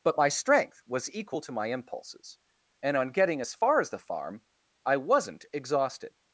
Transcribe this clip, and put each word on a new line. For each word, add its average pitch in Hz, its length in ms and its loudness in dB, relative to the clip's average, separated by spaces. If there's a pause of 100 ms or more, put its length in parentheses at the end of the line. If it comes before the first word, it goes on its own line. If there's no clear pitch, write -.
But 160 140 2
my 143 120 4
strength - 580 2
was 123 260 -4
equal 202 280 -6
to - 100 -12
my 110 160 -2
impulses, - 720 -10 (420)
and 143 160 0
on 131 140 0
getting 175 300 2
as 120 140 -6
far 269 260 4
as 165 100 -2
the 101 80 -6
farm, 85 440 -8 (440)
I 139 100 4
wasn't 151 560 -2
exhausted. 135 640 -2 (200)